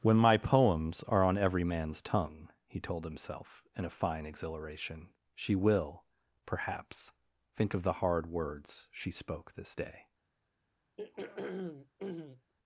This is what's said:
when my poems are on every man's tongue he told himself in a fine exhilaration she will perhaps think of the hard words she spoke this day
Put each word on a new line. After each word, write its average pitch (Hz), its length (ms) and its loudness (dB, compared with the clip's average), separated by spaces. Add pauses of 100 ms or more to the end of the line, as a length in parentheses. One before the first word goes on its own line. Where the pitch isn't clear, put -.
when 110 160 8
my 113 200 8
poems 90 640 2
are 98 200 4
on 92 140 4
every 92 260 2
man's 82 380 -2
tongue 78 480 -2 (160)
he - 140 -8
told 82 240 -6
himself - 600 -12 (120)
in 92 100 -4
a 82 40 -6
fine 80 360 -2
exhilaration 78 880 -10 (220)
she - 200 0
will 95 500 2 (400)
perhaps - 680 -6 (420)
think - 200 0
of 90 100 -2
the 90 100 2
hard 85 340 0
words 76 640 -6
she - 200 -6
spoke - 420 -10
this - 220 -14
day - 360 -10 (2500)